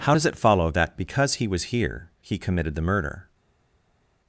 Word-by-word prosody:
How 145 +1 +6
does 160 +2 +4
it - - +1
follow 95 -8 +4
that 85 0 +1
because 135 - 0
he 120 - -2
was 90 +3 -3
here 105 -6 -3
he - - -5
committed 85 -3 -3
the - - -3
murder? 95 0 -2
95 Hz, 180 wpm, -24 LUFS, 85-120 Hz, -, How